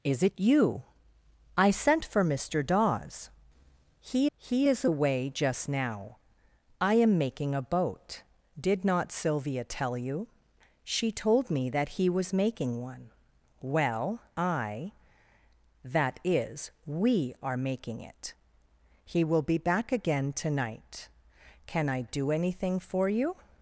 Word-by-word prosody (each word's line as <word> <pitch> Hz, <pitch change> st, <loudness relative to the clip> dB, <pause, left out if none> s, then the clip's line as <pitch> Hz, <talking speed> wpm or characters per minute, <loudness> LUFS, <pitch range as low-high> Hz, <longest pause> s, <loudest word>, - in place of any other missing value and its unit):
"Is 140 Hz, +1 st, 0 dB
it 195 Hz, 0 st, +2 dB
you? 255 Hz, +10 st, +5 dB, 0.7 s
I 190 Hz, +2 st, +7 dB
sent 295 Hz, +10 st, +4 dB
for 205 Hz, -, +2 dB
Mister 150 Hz, -1 st, 0 dB
Dawes." 195 Hz, +9 st, 0 dB, 0.7 s
"He 270 Hz, +3 st, +1 dB
he 265 Hz, +3 st, +1 dB
is 265 Hz, -4 st, +2 dB
away 140 Hz, -4 st, +2 dB
just 135 Hz, -1 st, -1 dB
now. 125 Hz, -8 st, -4 dB, 0.6 s
I 190 Hz, +4 st, +4 dB
am 225 Hz, -5 st, +6 dB
making 140 Hz, 0 st, -2 dB
a 140 Hz, -, -1 dB
boat. 175 Hz, +8 st, -3 dB, 0.4 s
Did 190 Hz, +1 st, +1 dB
not 180 Hz, -3 st, +2 dB
Sylvia 145 Hz, -5 st, -2 dB
tell 125 Hz, +1 st, -4 dB
you?" 140 Hz, -, -5 dB, 0.6 s
"She 230 Hz, -2 st, 0 dB
told 220 Hz, +4 st, +2 dB
me 130 Hz, -5 st, -1 dB
that 145 Hz, +2 st, 0 dB
he 185 Hz, -, +4 dB
was 185 Hz, +1 st, 0 dB
making 190 Hz, -, 0 dB
one." 125 Hz, -1 st, -12 dB, 0.5 s
"Well, 145 Hz, -, -1 dB
I 165 Hz, -, -2 dB, 0.9 s
that 130 Hz, 0 st, 0 dB
is, 170 Hz, -4 st, -1 dB, 0.2 s
we 165 Hz, -, +1 dB
are 135 Hz, -2 st, -3 dB
making 125 Hz, -3 st, -5 dB
it. -, -, -12 dB, 0.7 s
He 170 Hz, -1 st, +1 dB
will 160 Hz, 0 st, +2 dB
be 165 Hz, +3 st, +1 dB
back 175 Hz, -, 0 dB
again 150 Hz, -, 0 dB
tonight. 135 Hz, -9 st, -4 dB, 0.6 s
Can 160 Hz, -3 st, -1 dB
I 130 Hz, -1 st, -1 dB
do 140 Hz, +4 st, -3 dB
anything 180 Hz, +4 st, 0 dB
for 185 Hz, +1 st, -1 dB
you?" 270 Hz, -, 0 dB
160 Hz, 130 wpm, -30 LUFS, 135-195 Hz, 0.9 s, I